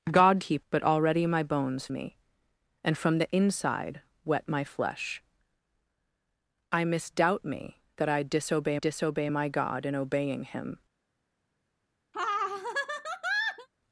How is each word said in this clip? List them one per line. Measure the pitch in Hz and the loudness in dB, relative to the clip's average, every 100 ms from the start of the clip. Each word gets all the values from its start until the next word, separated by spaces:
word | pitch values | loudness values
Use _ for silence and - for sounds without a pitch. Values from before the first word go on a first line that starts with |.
| - | 4
"God | 180 180 196 | 8 8 6
keep | - 151 _ | 2 -2 _
but | 151 | 2
already | - 156 156 165 170 | 4 4 4 4 2
my | 165 | 0
bones | 151 147 135 131 - | 0 0 0 -4 -6
me, | 135 - _ _ _ _ _ _ _ | -8 -8 _ _ _ _ _ _ _
and | 170 156 | -2 2
from | 170 160 | 2 2
the | - | 2
inside | 185 202 - 143 - - 147 _ _ | 2 2 2 -2 -2 -6 -12 _ _
wet | 160 147 - | -2 -2 0
my | 147 | -4
flesh. | 139 - 104 - - - _ _ _ _ _ _ _ _ _ _ _ _ _ _ _ | -2 -4 -4 -4 -10 -12 _ _ _ _ _ _ _ _ _ _ _ _ _ _ _
I | 170 | 0
misdoubt | 170 165 - - 170 202 | 0 -2 -2 2 2 2
me | 151 - - - _ - | -4 -10 -12 -18 _ -2
that | 151 | 0
I | 147 | 0
disobey | 143 156 - 156 151 | 0 -2 0 0 0
disobey | 147 160 - 160 147 147 | 0 -2 -2 -2 -2 -2
my | 147 147 | 0 0
God | 143 - 127 139 | 0 -2 -4 -4
in | 139 | -4
obeying | 135 143 143 127 | -2 -2 -2 -4
him!" | - 127 - - _ _ _ _ _ _ _ _ _ _ _ _ _ - 427 403 381 392 415 453 539 587 622 740 679 831 880 719 508 _ _ | -8 -8 -8 -12 _ _ _ _ _ _ _ _ _ _ _ _ _ -6 -4 -2 -2 -4 -6 -6 -4 -8 -8 -6 -2 -2 -2 -6 -18 _ _